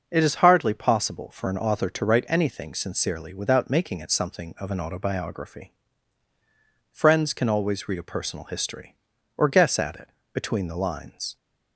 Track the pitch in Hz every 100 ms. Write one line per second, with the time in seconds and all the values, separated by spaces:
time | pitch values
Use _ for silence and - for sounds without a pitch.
0 | _ 165 156 - 180 180 214 208 - 110
1 | - 87 - - 98 95 110 107 92 -
2 | 107 117 - 170 160 - 76 - 95 87
3 | - 82 80 95 101 131 - 143 180 87
4 | 76 - 90 - 85 - 95 95 82 90
5 | 98 95 85 87 71 - - _ _ _
6 | _ _ _ _ _ _ _ _ _ -
7 | 156 160 151 - 120 107 101 101 - 90
8 | - 87 - 80 - 87 - - - _
9 | _ _ _ - 143 185 165 - 76 -
10 | - _ _ 120 - 107 87 85 92 73
11 | 71 _ - - _ _ _